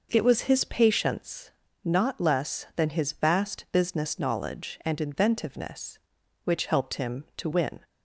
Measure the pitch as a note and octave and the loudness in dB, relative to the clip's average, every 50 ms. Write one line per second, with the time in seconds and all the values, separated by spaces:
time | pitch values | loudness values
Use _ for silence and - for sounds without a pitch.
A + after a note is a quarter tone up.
0 | _ _ - A3+ G3 B3 A#3+ - - - C4 C4 - - - - A#3 A3 G#3+ - | _ _ 2 4 6 6 4 4 4 2 2 2 2 -6 2 4 4 4 4 2
1 | - - - - _ - - - - - _ _ _ _ _ _ _ E3+ E3+ F3+ | 0 0 -2 -2 _ -14 -16 -16 -18 -20 _ _ _ _ _ _ _ 0 2 2
2 | G#3+ - - - F3+ D#3+ C#3 C3 D3 - - - - - _ - D#3+ D3+ C#3+ E3 | 2 0 -2 0 2 2 2 2 0 -4 -8 -10 -12 -8 _ -2 -2 0 0 -2
3 | D3 - - - - D#3 E3+ F#3+ G3+ - - - - _ - F3+ F3+ F3 - E3 | -2 -2 -2 0 2 2 4 2 0 -2 -8 -14 -12 _ 0 0 0 2 -2 -4
4 | D3+ - - - D#3 C3 A#2 G2+ D2+ C2+ - - - - - - - D#3+ D#3 D3 | -4 -2 -4 -4 -2 -2 -2 -2 -2 -6 -6 -8 -10 -12 -12 -6 -4 -4 -2 -2
5 | D#3 D3 D3 - G3 A3+ A3+ A3 - C#3 - - - - - - - - - _ | -4 -4 0 2 2 2 2 0 -4 -8 -8 -8 -10 -10 -10 -12 -14 -16 -16 _
6 | _ _ _ _ _ _ _ _ _ - E3+ - - - E3 C#3+ C3 - - - | _ _ _ _ _ _ _ _ _ -2 -2 0 0 0 0 0 0 -2 -6 -4
7 | C3 A#2+ B2 C3+ C#3+ _ _ - - D#3 D3+ F3 D3+ - - - _ _ _ _ | -4 -4 -4 -6 -10 _ _ -8 -6 -2 0 0 0 0 -4 -10 _ _ _ _